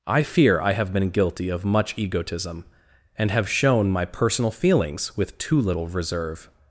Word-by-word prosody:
I 150 +2 +3
fear 145 -2 +4
I 100 0 +2
have 105 -2 -2
been 95 -1 +1
guilty 90 -1 -1
of 90 +1 -5
much 105 +1 +1
egotism, 85 -3 -5 0.5
and 105 -2 0
have 110 -2 0
shown 120 -8 +3
my 90 -2 0
personal 115 +6 0
feelings 165 - 0
with - - -3
too 155 - +1
little 90 -8 -1
reserve. 85 -2 -5
95 Hz, 170 wpm, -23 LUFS, 85-110 Hz, 0.5 s, fear